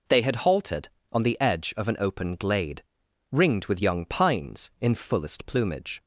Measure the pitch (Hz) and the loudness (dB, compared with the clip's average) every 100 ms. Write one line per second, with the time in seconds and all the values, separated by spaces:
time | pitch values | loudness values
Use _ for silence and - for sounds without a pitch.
0 | _ 131 120 117 180 196 - 76 - _ | _ 4 4 0 2 2 0 -6 -6 _
1 | _ 117 117 - 131 85 - - 107 110 | _ 0 0 2 0 0 -4 -4 -4 0
2 | 101 - 90 90 101 101 78 71 _ _ | -2 -2 -6 -2 0 0 -2 -8 _ _
3 | _ _ _ 135 160 104 - 95 98 87 | _ _ _ 2 4 2 0 0 2 0
4 | 82 - 185 113 69 53 - _ 120 117 | -4 2 2 2 -4 -8 -10 _ 0 0
5 | - 107 76 - - 127 104 71 - - | 0 -2 -2 -8 -2 -2 0 -4 -8 -12